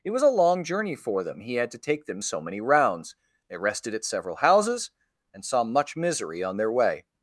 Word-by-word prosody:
It 195 Hz, -, -5 dB
was 255 Hz, +5 st, -1 dB
a 290 Hz, -, +9 dB
long 180 Hz, -6 st, +4 dB
journey 185 Hz, 0 st, -3 dB
for 95 Hz, -6 st, -3 dB
them -, -, -9 dB
he 120 Hz, +4 st, -7 dB
had 120 Hz, 0 st, -1 dB
to 120 Hz, -, -13 dB
take 150 Hz, +5 st, -3 dB
them 100 Hz, -7 st, -8 dB
so -, -, -3 dB
many 100 Hz, +2 st, -8 dB
rounds. 115 Hz, -, +3 dB, 0.3 s
They -, -, -10 dB
rested -, -, -3 dB
at -, -, -6 dB
several -, -, -4 dB
houses, 230 Hz, +5 st, +4 dB, 0.4 s
and 95 Hz, 0 st, -17 dB
saw 120 Hz, -, +1 dB
much 145 Hz, +7 st, -1 dB
misery 155 Hz, -, -3 dB
on 95 Hz, +1 st, -4 dB
their 110 Hz, +1 st, 0 dB
way. 125 Hz, -, +1 dB
145 Hz, 225 wpm, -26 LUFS, 110-180 Hz, 0.4 s, a